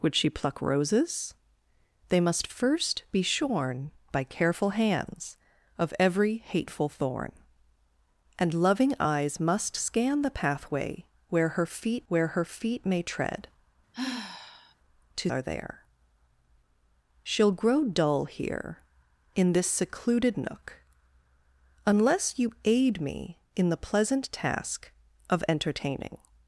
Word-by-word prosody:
Would 160 -2 +1
she 155 - +5
pluck 145 -1 -4
roses? 180 - +1 0.7
they 180 - +5
must 170 -1 +2
first 305 +7 +1
be 195 - +2
shorn, 145 - 0 0.2
By 135 - 0
careful 170 +8 +1
hands, 215 -3 -1 0.4
of 170 -3 -1
every 205 +4 +4
hateful 165 -8 -3
thorn. 135 -3 -4 1.1
And 170 -2 +2
loving 200 +11 +4
eyes 145 -1 +1
must 170 +5 +1
scan 270 +5 +1
the 275 - 0
pathway 145 - -3 0.2
where 165 -2 +3
Her 170 0 -1
feet 235 +7 -4
where 165 -1 +2
Her 170 +1 -1
feet 230 +4 -5
may 180 -2 +1
tread, - - -4 1.7
to - - -1
are - - -2
there. - - -8 1.4
She'll 205 - +4
grow 240 - +3
dull 160 - +2
here, - - -7 0.6
in 180 -2 +5
this 180 0 +3
secluded 240 +5 +1
nook, - - -8 1.1
Unless 265 - +4
you 240 -3 0
aid 230 -3 +4
me 150 +4 -7 0.2
in 180 -3 +3
the 165 - +1
pleasant 215 +6 0
task - - -3 0.4
Of 180 -1 +2
entertaining. 150 -3 -2
180 Hz, 120 wpm, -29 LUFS, 160-230 Hz, 1.7 s, she